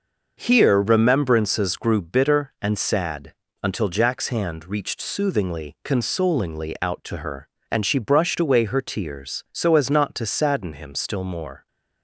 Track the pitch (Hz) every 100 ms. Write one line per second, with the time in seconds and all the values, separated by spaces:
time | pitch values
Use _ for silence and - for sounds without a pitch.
0 | _ _ _ _ - 247 139 101 101 113
1 | 113 139 131 117 107 - 95 - 117 110
2 | 82 123 135 147 139 _ 104 104 - 104
3 | 85 73 71 _ _ _ 101 - 104 90
4 | 120 127 - 120 92 80 82 104 92 -
5 | - - 202 120 92 82 76 - - 131
6 | - - 185 151 87 78 80 - 90 -
7 | - 82 76 69 - _ _ 113 104 139
8 | 107 143 170 - 160 123 107 131 - -
9 | 80 71 67 - _ - 170 160 123 151
10 | 143 - 113 - 147 139 90 71 71 69
11 | - 101 92 85 73 67 _ _ _ _